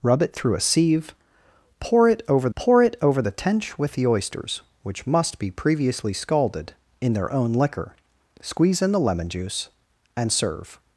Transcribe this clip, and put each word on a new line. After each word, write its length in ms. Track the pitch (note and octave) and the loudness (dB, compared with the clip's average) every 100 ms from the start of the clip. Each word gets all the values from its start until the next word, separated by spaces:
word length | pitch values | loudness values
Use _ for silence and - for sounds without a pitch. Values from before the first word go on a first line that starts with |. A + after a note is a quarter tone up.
Rub 180 | B2 C3 | 2 2
it 120 | E3+ | 0
through 220 | - C3 | -2 -2
a 60 | F#2 | 0
sieve, 520 | - - E3 D#3+ - - _ _ _ _ _ _ | 0 2 4 2 -2 -20 _ _ _ _ _ _
pour 300 | - A#3 A#3 | 0 4 4
it 140 | A3 - | 2 2
over 220 | C#3 B2+ | 2 2
pour 280 | - - B3 | -2 4 6
it 140 | A#3+ - | 4 2
over 200 | D3 C3+ | 2 2
the 100 | G#2 | -2
tench 460 | - F#3 G#3+ - - | -2 -2 -2 -4 -6
with 160 | C#3+ | -4
the 140 | - B2+ | 0 2
oysters, 560 | A2 - - - - _ _ | 2 -2 -10 -10 -12 _ _
which 240 | G2 F#2+ - | -10 -8 0
must 300 | D#3 D#3+ - | 0 0 -4
be 140 | G2 | -8
previously 640 | - D3+ D#3 B2+ B2 G#2+ | -2 -2 0 0 -2 -6
scalded 600 | F#2+ - D#3 A#2+ D#2+ D#2 _ _ _ | -6 -2 0 0 -4 -12 _ _ _
in 120 | B2 | -2
their 180 | G#2+ F#2 | 0 -2
own 220 | C#3 A#2 | -2 0
liquor, 420 | A#2 C#3+ - - _ _ _ _ _ | 0 0 -2 -12 _ _ _ _ _
squeeze 400 | - - F3 F3+ | -12 0 2 2
in 100 | F#3+ | 0
the 100 | G3+ | 2
lemon 280 | B2 E2+ E2+ | 0 0 -4
juice, 400 | F2+ F#2 - - _ _ _ _ - | -6 -8 -8 -12 _ _ _ _ -4
and 160 | A2+ | -2
serve. 460 | - G#2 - - - _ | 0 -2 -4 -12 -20 _